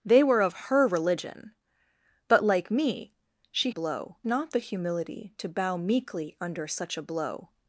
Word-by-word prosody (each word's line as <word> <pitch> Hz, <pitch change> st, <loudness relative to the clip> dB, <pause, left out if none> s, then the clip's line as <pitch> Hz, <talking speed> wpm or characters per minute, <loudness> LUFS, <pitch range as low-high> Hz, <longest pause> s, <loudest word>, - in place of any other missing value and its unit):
They 235 Hz, +6 st, +8 dB
were 255 Hz, -6 st, +5 dB
of 190 Hz, +6 st, -1 dB
her 270 Hz, 0 st, +7 dB
religion; 175 Hz, +4 st, -2 dB, 0.7 s
but 230 Hz, -3 st, +7 dB
like 195 Hz, -3 st, +2 dB
me, 280 Hz, +7 st, -1 dB, 0.4 s
she 255 Hz, -, +2 dB
blow 165 Hz, -2 st, -6 dB
not 255 Hz, +7 st, -1 dB
the 245 Hz, -, +2 dB
humility 190 Hz, -1 st, -6 dB
to 195 Hz, -, -6 dB
bow 185 Hz, +1 st, -2 dB
meekly 180 Hz, -4 st, -2 dB
under 170 Hz, -3 st, -6 dB
such 175 Hz, +1 st, -4 dB
a 160 Hz, -, -6 dB
blow. 160 Hz, 0 st, -6 dB
190 Hz, 155 wpm, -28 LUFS, 170-235 Hz, 0.7 s, They